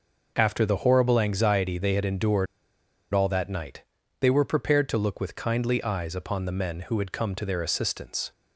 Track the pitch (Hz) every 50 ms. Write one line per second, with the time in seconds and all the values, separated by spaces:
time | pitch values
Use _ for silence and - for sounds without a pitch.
0 | _ _ _ _ _ _ _ - 110 107 - - 113 98 101 - - 127 127 127
1 | 123 120 120 117 107 107 98 95 110 107 104 98 92 92 90 87 95 98 98 101
2 | 98 98 98 92 107 107 107 98 95 - _ _ _ _ _ _ _ _ _ _
3 | _ _ 101 98 98 92 95 92 90 95 98 90 78 71 - - _ _ _ _
4 | _ _ _ _ - 127 131 143 139 - - 147 - - 147 143 143 - - 110
5 | 101 104 - - 95 90 - - - 117 113 120 120 117 123 123 - 107 98 90
6 | 85 82 82 92 - - 104 95 92 92 92 95 95 87 82 85 90 - 117 104
7 | 101 95 - - 113 104 95 - 104 95 92 87 85 82 - - 113 - - -
8 | 76 - - - - - _ _ _ _ _